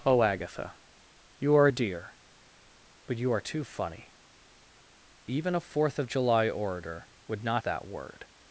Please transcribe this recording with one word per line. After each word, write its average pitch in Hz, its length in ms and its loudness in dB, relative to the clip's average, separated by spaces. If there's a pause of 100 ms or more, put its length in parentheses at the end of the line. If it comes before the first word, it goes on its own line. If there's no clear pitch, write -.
"Oh, 127 200 4
Agatha, 98 500 -2 (640)
you 147 160 4
are 143 120 8
a 143 40 8
dear, 107 440 -4 (920)
but 120 120 -4
you 123 160 0
are 104 80 0
too - 240 -6
funny! - 460 -8 (1160)
Even 156 280 -2
a 175 40 0
Fourth 151 400 0
of 131 80 -2
July 117 420 2
orator 87 580 -6 (200)
would 107 160 -6
not 117 220 -2
that 85 220 -4
word. 82 380 -12 (260)